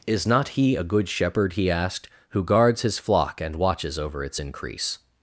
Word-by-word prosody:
"Is 110 Hz, -3 st, +1 dB
not 120 Hz, +5 st, +3 dB
he 135 Hz, -1 st, +2 dB
a 90 Hz, -, -3 dB
good 105 Hz, +3 st, 0 dB
shepherd," 90 Hz, +2 st, 0 dB
he 95 Hz, 0 st, 0 dB
asked, 90 Hz, +1 st, -2 dB, 0.2 s
"who 100 Hz, -, -1 dB
guards 115 Hz, +6 st, +5 dB
his 110 Hz, -5 st, +1 dB
flock -, -, +1 dB
and 80 Hz, 0 st, -6 dB
watches 95 Hz, 0 st, -1 dB
over 75 Hz, -1 st, -6 dB
its 70 Hz, -, -4 dB
increase? 70 Hz, -2 st, -4 dB
95 Hz, 195 wpm, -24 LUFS, 85-110 Hz, 0.2 s, guards